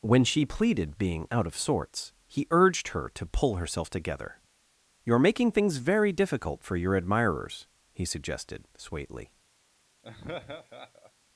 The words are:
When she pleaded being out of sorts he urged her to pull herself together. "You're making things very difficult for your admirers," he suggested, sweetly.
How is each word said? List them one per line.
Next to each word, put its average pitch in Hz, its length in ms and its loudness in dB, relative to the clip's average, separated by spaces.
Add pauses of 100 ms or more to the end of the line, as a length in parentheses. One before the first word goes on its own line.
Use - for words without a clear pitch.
When 123 220 6
she 147 240 2
pleaded 123 500 0
being 85 320 -2
out 117 160 0
of 82 100 -6
sorts - 560 -4 (160)
he - 220 -4
urged 175 400 4
her - 200 -4
to - 160 -8
pull 120 320 0
herself 87 320 -4
together. - 520 -8 (640)
"You're 117 140 4
making 220 320 4
things 202 260 2
very 202 340 2
difficult 151 520 -2
for - 120 -4
your 90 200 2
admirers," 95 720 0 (260)
he 90 120 -4
suggested, - 600 -8 (100)
sweetly. - 600 -12 (2000)